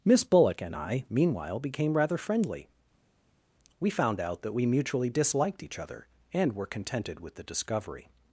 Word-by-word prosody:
"Miss 245 Hz, +3 st, +8 dB
Bullock 180 Hz, -, +5 dB
and 85 Hz, -2 st, -8 dB
I, 125 Hz, +3 st, -4 dB
meanwhile, 160 Hz, +8 st, +1 dB
became 150 Hz, +2 st, -1 dB
rather 155 Hz, +3 st, +2 dB
friendly. 215 Hz, +4 st, -2 dB, 1.1 s
We 205 Hz, -, +1 dB
found 115 Hz, -, 0 dB
out 85 Hz, 0 st, -5 dB
that 110 Hz, -, -5 dB
we 120 Hz, +1 st, +1 dB
mutually 130 Hz, 0 st, +1 dB
disliked 150 Hz, +7 st, +2 dB
each -, -, -10 dB
other; -, -, -12 dB, 0.2 s
and 180 Hz, -8 st, +1 dB
were 100 Hz, -1 st, -6 dB
contented 100 Hz, -3 st, -6 dB
with -, -, -15 dB
the -, -, -13 dB
discovery. 110 Hz, -2 st, -4 dB
140 Hz, 165 wpm, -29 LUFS, 110-170 Hz, 1.1 s, Miss